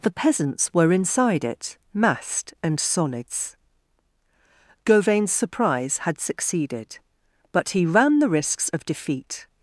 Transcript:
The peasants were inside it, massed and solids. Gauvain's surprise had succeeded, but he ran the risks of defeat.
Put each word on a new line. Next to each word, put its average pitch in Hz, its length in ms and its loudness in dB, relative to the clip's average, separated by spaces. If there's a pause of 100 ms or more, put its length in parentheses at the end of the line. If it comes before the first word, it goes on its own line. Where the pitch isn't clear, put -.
The - 100 0
peasants - 600 0
were 165 180 4
inside 190 520 2
it, - 340 -6 (160)
massed - 680 -2
and 156 160 0
solids. - 760 -4 (1300)
Gauvain's 208 480 4
surprise 139 680 -2
had 165 200 -4
succeeded, - 760 -6 (540)
but - 180 0
he 180 160 2
ran 247 320 4
the 294 120 2
risks - 400 -2
of - 180 -6
defeat. - 600 -6 (180)